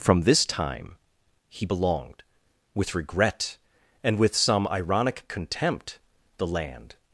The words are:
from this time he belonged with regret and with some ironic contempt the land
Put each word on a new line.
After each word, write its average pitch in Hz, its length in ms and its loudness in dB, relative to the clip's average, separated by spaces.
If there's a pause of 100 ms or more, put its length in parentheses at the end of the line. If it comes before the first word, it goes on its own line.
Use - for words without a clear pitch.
from 92 200 4
this 120 260 4
time - 480 -6 (520)
he - 200 -6
belonged 90 580 -2 (500)
with 98 220 -2
regret 90 640 0 (440)
and 107 160 0
with 107 160 4
some 101 380 2
ironic 98 560 0
contempt - 720 -6 (380)
the 90 120 -2
land 71 480 -6 (160)